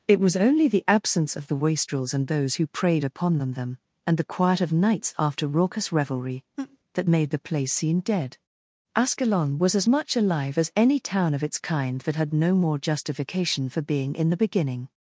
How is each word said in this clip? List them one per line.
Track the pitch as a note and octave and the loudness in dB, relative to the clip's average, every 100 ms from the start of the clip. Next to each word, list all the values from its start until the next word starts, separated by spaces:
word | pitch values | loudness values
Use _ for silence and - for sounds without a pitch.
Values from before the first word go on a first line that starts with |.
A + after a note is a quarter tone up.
| - | 4
It | G3 | 4
was | F#3+ | 4
only | F3+ A3 D#4 D4+ | 4 4 4 4
the | G#3 - | 2 4
absence | G#3 - E3+ D3+ | 2 2 0 0
of | D#3 C#3+ | -4 -4
the | |
wastrels | C#3 D#3 D#3 - C#3 B2+ | 0 0 0 -2 -4 -2
and | C#3 C3+ | -2 0
those | D#3 C3+ | 0 0
who | - D#3 | -2 -4
preyed | - F3+ D#3+ | 0 0 2
upon | C3+ - F3 D#3+ | 0 -2 0 0
them | C3 | 0
them, | B2+ B2 B2+ _ _ - | -4 -6 -8 _ _ 0
and | E3 | 0
the | |
quiet | - - F#3 F#3 | 0 0 0 2
of | E3+ | 2
nights | D#3+ G#3 A3 - - | 2 2 0 -2 -2
after | D3+ C#3 C#3+ | -2 -2 -2
raucous | D3+ F3+ A3+ - | 0 0 -2 -2
revelry, | D#3+ C#3+ B2+ B2+ B2+ _ - C4 _ _ | 0 0 -2 -4 -8 _ -12 -12 _ _
that | - F3+ | -2 2
made | E3 D3 | 2 2
the | D3 | -4
place | - D#3 C3 | -4 -4 -2
seem | - D#3+ F3 | -2 0 0
dead. | F3+ G3+ C3 - _ _ _ _ _ | 0 -2 -4 -10 _ _ _ _ _
Ascalon | - B3+ - B3 G3 D3 C#3+ | -2 -2 -2 0 2 0 0
was | F#3 | 0
as | G3+ G3 | 2 2
much | C#4+ - A#3+ | 0 0 0
alive | G#3 D#3+ C#3 C#3 | 0 0 -2 -2
as | D#3+ - | 0 2
any | A#3+ C#4+ | 2 2
town | - G3 E3+ | -2 0 0
of | C#3+ | 0
its | D3 - | -2 -6
kind | - D#3 C3 C3 | -4 -2 -2 -4
that | D#3 D3+ | -4 -2
had | D3+ | 0
no | D#3 E3 F#3+ | 2 2 2
more | E3+ D3 | 2 0
justification | E3 D3+ - D3 C#3 F#3 F3 - C3 | -2 -2 -4 -6 -4 -4 -2 -2 -2
for | - | -4
being | D3+ C#3+ C3+ - | -2 -2 -2 0
in | D#3+ | 0
the | E3+ | 2
beginning. | A3 G3+ C#3+ B2 B2+ _ _ | 0 0 -2 -4 -10 _ _